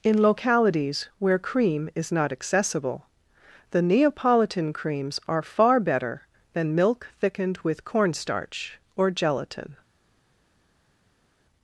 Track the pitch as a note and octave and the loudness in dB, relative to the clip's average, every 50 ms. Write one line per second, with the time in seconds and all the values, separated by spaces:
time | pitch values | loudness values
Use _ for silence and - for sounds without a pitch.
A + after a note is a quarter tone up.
0 | _ A3 G#3+ G#3+ G#3+ G#3+ G#3 - - B3 A#3+ A#3 A3+ G3+ E3 D#3+ C#3+ C#3 C#3+ - | _ 2 4 6 4 4 4 2 0 2 2 4 4 4 2 0 -2 -2 -4 -8
1 | - - _ _ G3 F#3+ F#3 F3+ - - - C4 A#3+ F#3 D3+ D3 D#3 E3 _ E3 | -10 -12 _ _ 0 2 2 0 -2 -2 0 2 2 2 0 -2 -4 -6 _ -6
2 | D#3+ - E3+ E3 D3 C#3+ C3+ _ - - - F#3+ G3+ - - D#3 C#3 B2+ A#2+ C3 | -4 -2 0 0 0 -2 -4 _ -6 -2 0 0 0 -2 -4 -4 -4 -4 -6 -6
3 | _ _ _ _ _ _ _ _ _ - - - _ _ - F3 F3 F3 F#3 B3 | _ _ _ _ _ _ _ _ _ -20 -20 -20 _ _ -2 0 2 4 4 4
4 | D4+ D4 C#4+ - - B3 A#3+ A#3 A3 G#3+ - F#3 E3 D#3 D3+ - - D#3+ D3 C#3+ | 4 2 2 0 0 2 4 4 2 0 -2 -4 -4 -4 -6 -6 -6 -4 -4 -4
5 | C#3 C#3 D3 - _ - E3 D#3+ D#3 - - - A3 A#3+ C4 C4 F#3+ E3 C#3 B2+ | -6 -8 -10 -10 _ -4 -4 -4 -4 -4 2 4 4 4 4 2 2 0 0 -2
6 | B2 A#2 A#2+ - _ _ _ _ _ _ _ E3+ E3 D#3 D#3 E3+ F3+ G#3+ A#3+ _ | -2 -4 -10 -12 _ _ _ _ _ _ _ -4 -2 0 2 2 2 2 2 _
7 | - - _ _ - G3 - - F#3+ F#3 F#3 - - E3 D#3 - _ - - A3 | -10 -20 _ _ -2 -2 -2 -2 -4 -4 -4 -4 -4 -4 -4 -4 _ -4 0 0
8 | G#3 F3+ D#3 - - - A2+ G2 - _ - - - - - _ _ _ _ - | 0 0 0 -4 -6 -4 -4 -4 -6 _ -12 -12 -12 -14 -16 _ _ _ _ -2
9 | F#3+ F#3+ F3+ - F3+ D#3 C#3 B2+ - _ - - - - C#3 _ _ _ _ _ | -2 -2 -2 0 -2 0 0 -2 -6 _ -12 -14 -14 -14 -18 _ _ _ _ _
10 | _ _ _ _ _ _ _ _ _ _ _ _ _ _ _ _ _ _ _ _ | _ _ _ _ _ _ _ _ _ _ _ _ _ _ _ _ _ _ _ _
11 | _ _ _ _ _ _ _ _ _ _ _ _ | _ _ _ _ _ _ _ _ _ _ _ _